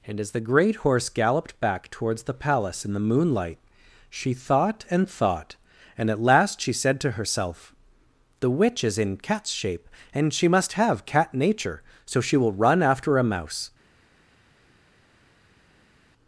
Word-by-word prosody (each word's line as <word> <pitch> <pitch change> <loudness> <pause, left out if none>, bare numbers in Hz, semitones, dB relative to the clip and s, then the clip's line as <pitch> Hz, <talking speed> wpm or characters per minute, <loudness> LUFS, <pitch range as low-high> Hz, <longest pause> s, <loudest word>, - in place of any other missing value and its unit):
And 105 0 -9
as 105 0 -5
the 120 - -4
great 155 - +3
horse 125 - +1
galloped - - -1
back - - -2
towards 115 0 -4
the 140 - -5
palace 125 - -2
in 100 - -5
the 100 - -4
moonlight, 115 - 0 0.5
she 130 - -4
thought 135 - 0
and 180 +1 +1
thought, - - -2 0.4
and 110 -1 -1
at 110 0 -2
last 160 - +5
she 125 - -2
said 135 +3 +1
to 145 - 0
herself, 90 -6 -4 0.6
"The 130 - +1
witch 220 - +2
is 110 -2 0
in 100 -3 -1
cat's 215 - -3
shape, 85 -2 -5 0.2
and 150 +2 0
she 175 +5 +3
must 190 +2 +3
have 215 +1 +1
cat 150 0 +1
nature, 205 +12 -1 0.2
so - - -2
she - - +1
will 120 -6 +3
run 120 - +4
after 135 -2 +3
a - - +3
mouse. 90 -9 -3
130 Hz, 160 wpm, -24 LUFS, 110-160 Hz, 0.6 s, last